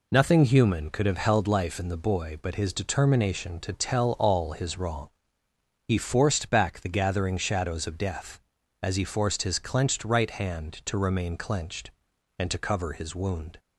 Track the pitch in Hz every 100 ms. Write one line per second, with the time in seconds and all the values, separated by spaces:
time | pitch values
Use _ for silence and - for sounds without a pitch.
0 | _ 127 143 170 131 135 113 82 78 -
1 | 104 90 - 107 101 101 87 - 90 90
2 | 110 95 80 80 92 87 101 - 98 -
3 | 139 131 101 87 92 87 - 95 - 127
4 | 120 - 107 92 80 76 87 87 90 78
5 | 73 _ _ _ _ _ _ _ - 110
6 | - 120 147 - - 113 90 - 95 92
7 | 95 98 95 92 - 98 87 82 85 80
8 | 98 87 - - _ _ _ _ 95 95
9 | 92 107 104 - 98 85 - 131 135 -
10 | 107 117 110 - 98 82 80 - - 101
11 | 95 92 87 85 - 101 82 - - _
12 | _ _ _ - 90 - - 101 85 -
13 | 80 87 95 85 80 - _